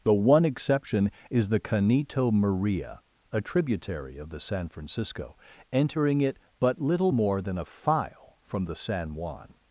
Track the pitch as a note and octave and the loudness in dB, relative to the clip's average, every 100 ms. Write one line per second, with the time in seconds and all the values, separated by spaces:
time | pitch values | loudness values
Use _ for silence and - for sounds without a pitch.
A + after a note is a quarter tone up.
0 | A2+ G#2 G#2+ D3+ E3 B2+ - C#3 - G#2+ | 4 4 6 6 4 0 -2 -2 0 0
1 | G2+ - - B2 G2+ G#2+ - G#2+ G2+ C3 | 0 -2 -2 0 2 0 0 2 4 2
2 | D3 C3+ B2 G#2+ G2+ F#2+ G#2 F#2 B1+ G2+ | 2 0 2 2 2 2 0 -2 -4 -14
3 | _ _ _ G#2+ - F3+ D3 G2 - D#2+ | _ _ _ -6 -2 -2 0 -4 -4 -8
4 | C2+ C2+ D#2 D#2 - G2 E2+ - D2+ - | -8 -12 -12 -10 -6 -6 -6 -10 -10 -6
5 | A2 - C2+ - - - - B2+ D3 D#3+ | -6 -8 -12 -14 -20 -20 -4 0 0 2
6 | D3 C#3+ C#3 - _ _ B2+ B2+ C#3+ F3 | 2 2 0 -2 _ _ 0 0 -2 2
7 | F#3 B2+ G#2 G2 F#2+ F2+ E2 - - D#3 | 2 2 2 0 -2 -6 -8 -6 -2 -2
8 | D#2+ - - _ _ G2+ E2+ E2 - F#2+ | -2 -12 -20 _ _ -4 -4 -6 -4 -4
9 | D#2+ D#2 E2 - - - _ | -4 -6 -8 -10 -18 -20 _